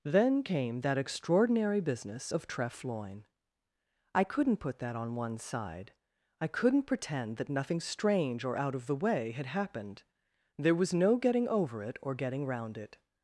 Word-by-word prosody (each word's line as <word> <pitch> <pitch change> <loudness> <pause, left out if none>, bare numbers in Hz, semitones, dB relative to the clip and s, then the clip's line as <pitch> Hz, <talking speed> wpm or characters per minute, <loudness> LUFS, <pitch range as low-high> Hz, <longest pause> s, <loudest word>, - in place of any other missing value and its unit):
"Then 225 - +5
came 130 - -2
that 140 +1 +1
extraordinary 205 - +3
business 125 - -4
of 170 0 -2
Treff 120 0 -5
Loyne. 105 -4 -8 0.9
I 185 - +7
couldn't 255 0 +2
put 130 -7 -6
that 120 -1 -5
on 115 +1 -5
one 115 -1 -4
side. 95 -6 -8 0.5
I 160 - -1
couldn't 260 - +4
pretend 140 - -3
that - - -5
nothing 140 +5 -1
strange 160 - +1
or 125 -2 -1
out 140 -1 -1
of 125 -3 -7
the 145 - 0
way 180 - 0
had 140 +2 -7
happened. 115 - -5 0.5
There 165 +3 +5
was 185 0 +1
no 195 +8 +6
getting 245 -1 +3
over 145 - 0
it 125 - -8
or 135 -1 -4
getting 135 +1 -3
round 115 -4 -5
it. 105 -1 -13
140 Hz, 170 wpm, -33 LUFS, 120-195 Hz, 0.9 s, I